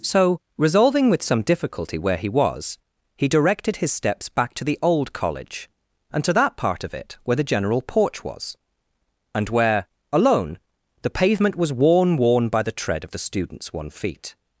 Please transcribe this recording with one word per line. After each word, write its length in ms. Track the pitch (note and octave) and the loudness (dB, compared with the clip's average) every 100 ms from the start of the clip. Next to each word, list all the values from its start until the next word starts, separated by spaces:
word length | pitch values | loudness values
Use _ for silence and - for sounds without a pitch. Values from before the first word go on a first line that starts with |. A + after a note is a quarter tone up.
So, 380 | - G3 F3+ F3+ _ - | 0 2 2 0 _ 0
resolving 520 | D#3 F#3 B3+ C#4 B3+ | 2 4 4 4 2
with 120 | F3 | 2
some 220 | - A#2 | 2 0
difficulty 540 | G#2+ F3 - - E2 E2 | 2 0 -2 -8 -8 -4
where 200 | F#2+ F2 | -2 -2
he 120 | G2+ | 0
was, 480 | B2 A2 B1+ - - _ _ _ | 0 0 -2 -10 -12 _ _ _
he 120 | _ C#3 | _ 0
directed 500 | D#3 D#3 G#3 - G3 | 2 2 0 -4 -2
his 140 | D#3+ | -2
steps 380 | - G#2+ - - | -2 -2 -4 -4
back 240 | - A#2+ | -4 -4
to 80 | - | -4
the 160 | C#3 D3 | -6 -2
old 320 | E3+ E3 C3 | 0 0 -2
college, 560 | - F2 C#2 - - - _ _ _ _ | -4 -4 -4 -12 -16 -16 _ _ _ _
and 120 | D3+ | -4
to 100 | D3 | 0
that 240 | F3+ C#4 - | 2 0 0
part 260 | G#2 F2 | -4 -4
of 100 | E2+ | -8
it 240 | C2 - - | -10 -12 -12
where 140 | - A#2+ | -2 -2
the 60 | |
general 380 | D3 A2+ G2 A#2+ | 0 0 0 -2
porch 420 | - A3 G#3 - | 0 0 0 -2
was, 320 | - A1+ - - _ _ _ _ _ _ _ | -12 -12 -14 -14 _ _ _ _ _ _ _
and 120 | A2 G#2 | -4 0
where, 360 | A#2 A2+ G#2+ - _ _ | 2 4 2 -2 _ _
alone, 460 | D3+ B3+ F3+ D#2+ E2 _ _ _ _ | 2 4 2 -2 -10 _ _ _ _
the 60 | - | -6
pavement 460 | - F#3 G#3 G3+ | 0 2 2 0
was 180 | E3+ E3 | 0 -4
worn 440 | B2 D3 F3 F3+ D#3+ | 2 4 6 4 4
worn 320 | A#2+ A#2+ A#2 | 4 4 2
by 140 | A2 | 0
the 80 | A2 | -2
tread 320 | - - D#2+ | -6 -4 -4
of 80 | E2+ | -6
the 60 | - | -6
students 540 | - G2+ E2+ - - | -4 -4 -4 -8 -10
one 180 | E2 D2+ | -8 -10
feet. 460 | - G2+ - - _ _ _ | -8 -8 -8 -16 _ _ _